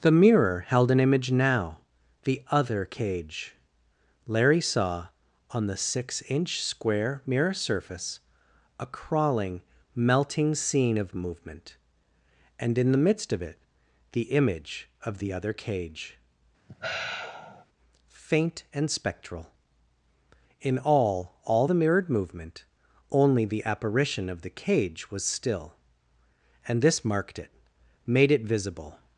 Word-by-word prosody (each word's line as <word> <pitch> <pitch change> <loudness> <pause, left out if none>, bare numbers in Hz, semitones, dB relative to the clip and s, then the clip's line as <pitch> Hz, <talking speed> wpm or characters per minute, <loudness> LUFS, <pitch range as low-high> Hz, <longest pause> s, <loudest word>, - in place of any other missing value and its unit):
The 160 - +6
mirror 160 - +7
held 125 0 +4
an 130 0 +6
image 130 -1 +4
now 125 -11 +2 0.5
the 135 +1 -1
other 120 -9 +1
cage. 90 -6 -6 0.7
Larry 130 +9 +4
saw, 90 - -1 0.5
on 115 -4 -2
the 95 -1 -5
six 125 +6 -2
inch 170 +6 -1
square 115 +5 -2
mirror 140 +8 +1
surface, 190 - -4 0.6
a - - -8
crawling, 120 - -1 0.3
melting 140 +5 +2
scene 130 -6 +2
of 100 -4 -4
movement. 90 -2 -10 0.8
And 120 +1 0
in 125 +1 +4
the 135 - +4
midst 210 +8 +2
of 90 - -2
it, 80 -1 -13 0.5
the 120 - 0
image 105 - -1 0.2
of 105 -4 -7
the 100 -1 -5
other 105 +4 -5
cage, 90 - -8 1.9
faint 165 +1 -1
and 150 +2 -1
spectral. 85 - -5 1.1
In 130 -1 0
all 110 -11 +2
all 115 +4 +3
the 180 - +2
mirrored 170 +2 +3
movement, 90 -7 -5 0.5
only 140 -5 +5
the 105 0 -4
apparition 110 0 -1
of 90 -2 -9
the 90 - -12
cage 95 - -1
was 100 -3 -5
still. - - -3 0.9
And 120 0 -1
this 160 -1 +4
marked 100 -4 -3
it; - - -13 0.5
made 135 +4 +5
it 145 -5 +4
visible. 100 -8 -5
120 Hz, 125 wpm, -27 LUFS, 95-140 Hz, 1.9 s, mirror